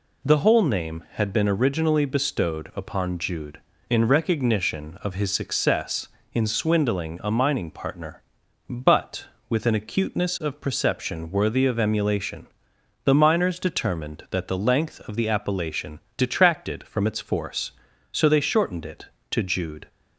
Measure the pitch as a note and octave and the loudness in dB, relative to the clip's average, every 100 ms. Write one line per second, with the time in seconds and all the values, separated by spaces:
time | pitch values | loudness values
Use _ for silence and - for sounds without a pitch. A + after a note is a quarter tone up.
0 | _ _ B2+ D3 F3+ A#3 F3 G2 D#2+ D#2+ | _ _ 2 4 6 6 4 2 -2 -6
1 | - - G#2 G#2 G#2 G2 C3+ C#3 D#3+ D3+ | -8 -2 0 2 2 2 2 2 2 2
2 | C#3+ C3+ - - F2 D#2+ D2+ - - G2 | 2 -2 -2 0 0 -2 -6 -10 -4 -2
3 | F2+ F2 F2 E2+ D2+ - _ _ _ A2+ | -2 -2 -4 -6 -8 -12 _ _ _ 2
4 | A2+ C#3+ - D#3+ B2 G#2+ - D#2 D2+ D#2+ | 4 2 2 0 2 2 0 -6 -10 -6
5 | G#2 F2+ G2+ - G2+ - - F2+ - - | -6 -2 -2 -2 -4 -2 0 0 -2 -8
6 | - _ _ A#2 G#2+ - D#3 E3 C3+ F#2 | -8 _ _ -2 0 -2 0 2 2 0
7 | D#2+ E2+ G#2 A2+ C#3 C3+ E2+ - - F2 | -4 -4 -2 0 0 0 -4 -8 -10 -8
8 | D#2+ - _ _ _ _ - A#2+ C3 B2+ | -12 -12 _ _ _ _ -10 0 4 4
9 | - - - _ _ A2+ A#2 A2 G#2+ - | 0 -16 -16 _ _ 0 2 0 0 -2
10 | F#3+ E3+ F3 - D3+ - C#3 - A#2+ F#2 | 0 0 -2 -2 -6 -4 -6 0 -2 -2
11 | - E2 D#2+ G2 G#2+ A#2+ C3 A#2 G#2+ G#2+ | -6 -6 -2 2 2 2 2 2 0 2
12 | G#2 G#2 - - - _ _ _ _ _ | 2 0 -4 -10 -16 _ _ _ _ _
13 | - C#3 D3+ E3+ F3+ F3 F#3 - A2 E2+ | 2 4 6 4 0 -2 -4 -2 -2 -2
14 | D2+ D#2 - F#2+ - F#2 G#2+ B2+ E3 - | -6 -10 -4 -4 -2 0 2 2 0 -8
15 | - G#2+ A2 G#2+ - G2 E2 - D#2+ D#2 | -8 -2 0 0 0 -2 -2 -6 -10 -14
16 | _ - B2+ - F3+ E3 - C#2+ - - | _ -4 -2 4 4 4 -6 -8 -6 0
17 | G#2 - - F2+ D#2 - - _ _ _ | 0 -2 -4 -2 -2 -8 -8 _ _ _
18 | _ - D3+ D3+ - A3+ G3+ F2 D2+ - | _ 0 2 2 2 0 0 -4 -8 -12
19 | - _ _ - G2 - D#2+ D2+ - _ | -18 _ _ -4 -2 -4 -4 -8 -16 _
20 | _ | _